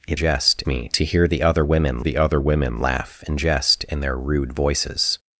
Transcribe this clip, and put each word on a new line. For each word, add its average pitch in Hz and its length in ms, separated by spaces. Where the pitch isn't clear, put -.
It 78 120
jest - 460
me 62 260
to - 140
hear 85 220
the 78 160
other 80 220
women 76 400
the 78 160
other 76 240
women 69 420
laugh 65 460
and 73 120
jest 76 460
in 73 160
their 65 160
rude 69 340
voices. - 680